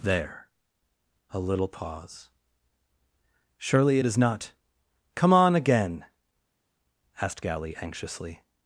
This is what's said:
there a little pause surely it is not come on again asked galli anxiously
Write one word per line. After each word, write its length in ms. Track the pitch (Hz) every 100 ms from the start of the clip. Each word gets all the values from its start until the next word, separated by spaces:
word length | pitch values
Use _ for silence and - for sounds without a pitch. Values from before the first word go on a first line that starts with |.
there 460 | 101 90 73 - - _ _ _ _ _ _ _ _
a 80 | 98
little 280 | 92 95 95
pause 640 | - 85 80 90 - - _ _ _ _ _ _ _ _ _ _ _ _ _
surely 420 | - 135 139 135
it 80 |
is 140 | 127 110
not 340 | 123 110 - _ _ _ _ _ _
come 180 | - 175
on 220 | 185 180
again 500 | 175 135 120 95 85 - _ _ _ _ _ _ _ _ _ _ -
asked 220 | 95 -
galli 380 | 87 80 80 80
anxiously 640 | 82 82 - - 85 85 _ _